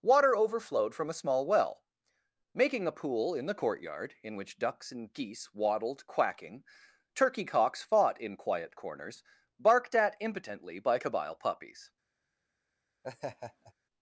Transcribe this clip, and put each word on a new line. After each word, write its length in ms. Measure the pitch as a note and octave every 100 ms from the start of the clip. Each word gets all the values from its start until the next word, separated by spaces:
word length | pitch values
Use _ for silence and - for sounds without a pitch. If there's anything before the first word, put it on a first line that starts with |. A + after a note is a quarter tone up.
Water 320 | G3 C#4 C#4
overflowed 600 | G#3+ A3 A3+ - A#2+ G#2+
from 160 | C3+ D#3
a 80 | -
small 260 | D3+ C3
well, 400 | C#3 G3+ F2+ - _ _ _ _ _ _ _
making 320 | - C4+ B3 E3+
a 40 |
pool 440 | - D3 A#2 C3+
in 100 | D#3
the 80 | D3
courtyard, 640 | G3+ A#2+ G2 E2 D2+ A#2 -
in 120 | A2
which 220 | G#2 F#2+ -
ducks 340 | A#2 - -
and 220 | B2 G#2+
geese 400 | - A2+ A2 -
waddled, 540 | G2+ G#2 G#2+ A2+ C3+ -
quacking, 560 | - A2 - D#2+ A#2+ _ - - _ _
turkey 320 | - C4 B3
cocks 380 | F3 C#3+ A2 -
fought 360 | - G#3+ D3 -
in 160 | A2
quiet 380 | G2 - F2+ E2
corners, 500 | - F#2 D2 E2 - _ _ _ _
barked 340 | G#3+ A#3+ A#3+
at 240 | A3+ G#3 -
impotently 600 | A3+ F#3+ - G2+ F2 F2
by 180 | B2
Kabyle 420 | B2 C#3+ G#2 D2+ E2
puppies. 540 | A2 - A1 - - _ _ _ _ _ _ _ _ _ _ _ C3 B2 C3 - A#2 _ A2+ _ _ _